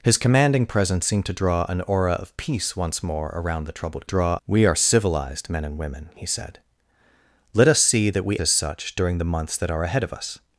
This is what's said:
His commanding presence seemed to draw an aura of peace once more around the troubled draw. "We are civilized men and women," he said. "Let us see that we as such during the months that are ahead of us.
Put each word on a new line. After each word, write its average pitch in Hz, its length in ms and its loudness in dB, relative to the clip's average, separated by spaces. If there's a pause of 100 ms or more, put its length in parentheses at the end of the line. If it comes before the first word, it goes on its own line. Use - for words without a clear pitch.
His 117 140 4
commanding 135 480 4
presence 92 400 0
seemed 101 220 0
to 90 80 -4
draw 87 320 0
an 90 180 -2
aura 92 300 0
of - 240 -6
peace - 400 -4
once 85 260 -4
more 78 320 -4
around 82 300 -4
the 78 80 -10
troubled 80 340 -8
draw. 87 420 2
"We 107 200 4
are 85 100 4
civilized 80 720 0
men 78 160 -4
and 73 140 -8
women," 78 360 -10
he - 120 -14
said. - 320 -8 (960)
"Let 120 140 8
us 151 120 4
see 107 300 4
that 95 160 0
we 101 140 0
as - 120 0
such - 440 -4
during 87 220 2
the 85 120 0
months 80 280 -4
that 85 120 -4
are 80 140 -2
ahead 90 200 -2
of 80 100 -8
us. - 260 -12 (180)